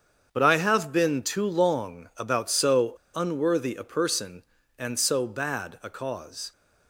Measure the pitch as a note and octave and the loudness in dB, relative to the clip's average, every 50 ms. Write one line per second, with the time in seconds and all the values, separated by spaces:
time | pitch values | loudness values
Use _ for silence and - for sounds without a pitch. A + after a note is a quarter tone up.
0 | _ _ _ _ _ _ _ B2 C3 D3 D#3+ D#3 F3 G#3 A3 G#3+ D#3+ D3 C3+ E3+ | _ _ _ _ _ _ _ 4 6 6 6 6 4 2 2 2 0 0 2 2
1 | E3+ D#3+ D3 C3 A2+ - - G3 G#3 G3+ E3+ E3 F3+ F3+ D#3+ B2+ G#2 F#2 E2+ F2 | 2 4 2 -2 -2 -4 -4 -2 -2 0 2 4 4 4 2 0 -4 -6 -10 -14
2 | E2 - _ - A2+ A2 B2+ A#2 A2 - - - - C#3 C3+ B2+ A#2+ A2+ - - | -18 -20 _ -10 -2 0 0 0 0 0 0 2 4 4 4 4 4 2 -2 -12
3 | _ _ _ E3 F3 F3 D#3+ C#3 D3 E3+ E3+ D#3 B2+ B2+ G#2+ G2+ - - - D#3 | _ _ _ -4 -4 -4 -2 0 0 0 0 0 -2 -4 -6 -6 -12 -6 -2 -2
4 | E3+ D#3+ - - G#2 F#2 F2+ F2 _ _ _ _ _ _ _ - B2+ A#2+ A#2+ A#2 | 0 0 -2 -4 -6 -8 -14 -18 _ _ _ _ _ _ _ -8 -8 -6 -2 -2
5 | - - D3 C3 B2 A#2 G#2 C3+ C#3+ D3 C#3+ A2+ F#2 E2 D2+ - - G#2 - - | 0 0 0 0 -2 -4 -4 -6 -4 -4 -4 -6 -8 -10 -14 -14 -16 -14 -12 -8
6 | C3 C3+ B2 F2+ D#2 D2 - - - - _ _ _ _ _ _ _ | -8 -8 -8 -8 -12 -14 -14 -12 -12 -14 _ _ _ _ _ _ _